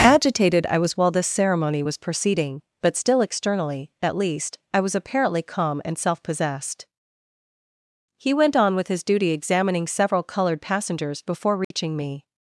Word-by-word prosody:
Agitated 235 - +6
I 165 - +1
was 170 0 0
while 180 -1 +4
this 180 0 +1
ceremony 165 -7 +1
was 150 0 -3
proceeding, 165 -5 -1 0.2
but 175 -2 +2
still 250 +5 +3
externally, 160 -9 -2
at 175 -2 0
least, 180 -6 -2 0.2
I 195 - +4
was 195 +1 0
apparently 195 -3 0
calm 155 -5 -3
and 165 0 -6
self 170 -2 -1
possessed. 150 -3 -4 1.3
He 270 -1 0
went 300 0 +4
on 200 -7 +4
with 185 - -1
his 180 -3 -3
duty 200 -3 +2
examining 175 +2 0
several 200 -2 +1
colored 175 -4 -1
passengers 170 -7 -3
before 205 +4 -1
reaching 170 -4 -4
me. 140 -1 -7
175 Hz, 160 wpm, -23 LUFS, 160-200 Hz, 1.3 s, Agitated